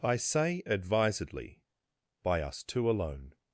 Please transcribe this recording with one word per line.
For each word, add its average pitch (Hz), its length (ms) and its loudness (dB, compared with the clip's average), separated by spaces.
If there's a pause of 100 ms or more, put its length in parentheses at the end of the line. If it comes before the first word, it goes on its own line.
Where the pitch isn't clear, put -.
I 123 120 2
say, 165 500 0
advisedly, 101 960 0 (600)
by 87 180 2
us 71 220 -8
two 117 260 0
alone. 73 440 -2 (200)